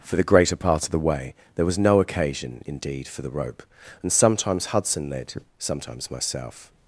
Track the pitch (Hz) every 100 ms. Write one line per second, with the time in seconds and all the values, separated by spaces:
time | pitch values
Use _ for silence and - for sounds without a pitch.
0 | - 87 87 95 87 85 90 78 - 82
1 | 80 73 65 - _ - 85 90 101 101
2 | 92 - 73 67 64 62 - 69 71 69
3 | 65 - 67 71 62 - - _ - -
4 | 90 - 113 107 104 92 - 110 - 87
5 | 71 67 62 - - _ - 71 65 60
6 | - 64 - 65 60 - - _